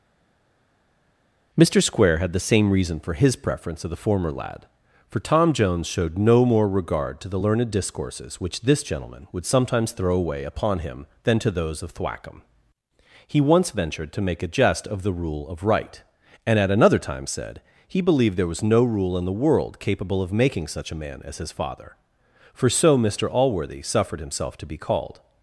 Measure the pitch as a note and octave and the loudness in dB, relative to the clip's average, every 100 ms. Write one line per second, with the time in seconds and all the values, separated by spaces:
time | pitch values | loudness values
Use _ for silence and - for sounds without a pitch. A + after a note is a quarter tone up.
0 | _ _ _ _ _ _ _ _ _ _ | _ _ _ _ _ _ _ _ _ _
1 | _ _ _ _ _ - E3 G#3 - - | _ _ _ _ _ 4 6 6 2 4
2 | F#2+ D#2+ F#2 F2+ - A2 G#2 F#2+ F2 D#2 | 4 4 0 -2 2 4 4 2 0 -4
3 | F2+ D#2 C#3 A2 - - F2 D#2+ F2 D#2+ | -6 2 2 2 -4 -4 -8 -10 -10 -4
4 | A2 G2 E2 C2 G1+ G1+ - _ _ _ | 0 0 0 -4 -10 -12 -20 _ _ _
5 | _ - - D#3 E3 C#3 G2 F2 E2 - | _ -8 0 4 4 2 2 0 -4 -2
6 | E2 E2 G#2+ A#2+ B2 A2 G#2 F#2+ E2+ D#2+ | -2 2 4 6 6 4 2 0 -2 -2
7 | C2 C#2 F#2+ F#2+ G#2 A2 A#2+ G2+ - - | -4 -8 -6 -2 0 0 0 -2 -4 -8
8 | C2 - B1+ - F2+ - A2+ D3 - D2+ | -10 -10 -16 -8 -8 -4 0 0 0 -8
9 | A#1+ B1 - F#2 - C3 B2 A#2+ A2+ - | -8 -16 -12 -10 0 0 0 -2 -2 -2
10 | F#2 F#2 E2 C#2+ C#2 - A2 F#2 D2+ B1+ | 0 0 0 -4 -8 -4 -2 -2 -6 -12
11 | - _ - A2+ A2 F2 D#2+ D#2 F2 - | -16 _ 0 2 0 -2 -4 -6 -10 -8
12 | D#2+ A1 - - _ _ _ _ _ _ | -8 -8 -14 -20 _ _ _ _ _ _
13 | _ - _ D3 C#3+ E3+ F3+ G#2 D#2+ D#2 | _ -20 _ 2 6 4 4 -2 -4 -4
14 | D#2 - F#2+ E2+ F2+ G#2+ A#2 F2 - G2+ | -8 -2 -2 -2 -4 2 2 2 -4 -4
15 | G2+ F2 E2 D2 D2 E2+ G2+ F#2+ - - | -4 -2 -4 -6 -8 -4 0 0 -2 -18
16 | _ _ _ _ - A2 F#2+ G2 F#3+ A#2 | _ _ _ _ 0 2 4 4 4 4
17 | - C2+ C2+ - A1 A#1 _ _ _ - | -2 -10 -8 -10 -10 -14 _ _ _ -2
18 | F3+ D3 A2+ F2+ F2 E2+ G#2+ A2+ A#2+ G#2+ | 2 4 2 2 -2 -2 2 4 4 0
19 | F#2 F2+ F2+ G2 D3+ A#2 A1+ - - G2 | -2 -2 -2 0 2 2 0 -6 -4 -4
20 | F#2 G2 F2+ G#2 C3 G2+ D2+ D2+ - D#2+ | -2 -2 0 2 2 0 -6 -8 -8 -10
21 | D2 C2+ C#2 - D#2+ - D2 B1 - _ | -10 -12 -14 -12 -12 -6 -8 -8 -16 _
22 | _ _ _ _ _ - B2 - E3+ C#3 | _ _ _ _ _ 0 0 4 4 4
23 | A2 - G#2 A#2+ C3+ F#2+ C#2 C#2 - A2+ | 2 0 -2 0 0 0 -6 -8 -4 -2
24 | F#2+ D#2 D2 - D#2+ - D2 D2+ - F#2+ | -2 -6 -10 -6 -8 -8 -12 -12 -2 -4
25 | B1+ - _ _ | -4 -16 _ _